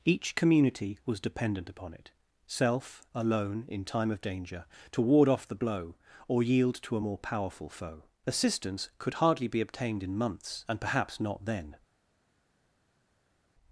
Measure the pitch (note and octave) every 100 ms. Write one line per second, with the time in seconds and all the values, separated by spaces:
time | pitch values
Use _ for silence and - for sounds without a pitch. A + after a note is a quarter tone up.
0 | - F#3 - - E3 D#3+ C3+ - G2+ G2+
1 | - G#2 A2+ - A2+ F#2+ F2 - F#2 -
2 | - _ _ _ _ - B2 B2+ - -
3 | _ A#2+ A2+ A2 G2+ G#2+ A#2+ G#2 F#2+ A#2
4 | A2 G#2 G#2 F#2 F2+ F2 - - - -
5 | A#2 D3 C#3 B2 - G2+ A#2 G2+ E2+ -
6 | - - - B2 A#2+ B2+ B2+ A#2+ - A2+
7 | G#2 G2 - A2 F#2+ - D2+ - E2+ D#2
8 | - _ - - B3 - F#2+ F#2+ - _
9 | - - E3 D3 A#2+ A2+ A2 - A#2+ G#2+
10 | F#2 G2+ A#2 E2+ - - - A2 G#2 C3+
11 | - - G#2+ G2 G2+ G#2+ D2+ D2 _ _
12 | _ _ _ _ _ _ _ _ _ _
13 | _ _ _ _ _ _ _